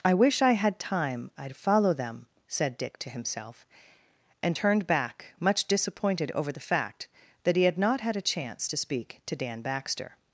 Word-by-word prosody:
"I 185 0 +6
wish 255 +9 +6
I 255 -2 +8
had 210 -2 +1
time 140 -10 -3
I'd 135 -1 -10
follow 200 0 +4
them," 120 -6 -7 0.2
said 140 -6 -1
Dick - - -6
to - - -7
himself, 120 -1 -7 0.8
and 175 -1 +1
turned 205 +2 +2
back, 145 -8 -1
much 195 +3 +3
disappointed 195 -4 +1
over 145 -1 -2
the - - -13
fact - - -2 0.4
that 175 0 +3
he 180 - +6
had 180 -1 +4
not 225 +7 +2
had 225 -1 -1
a 200 - -3
chance 180 -2 -1
to 155 - -3
speak 140 -6 -4
to - - -4
Dan 115 -3 -6
Baxter. 135 +2 -4
175 Hz, 185 wpm, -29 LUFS, 135-200 Hz, 0.8 s, I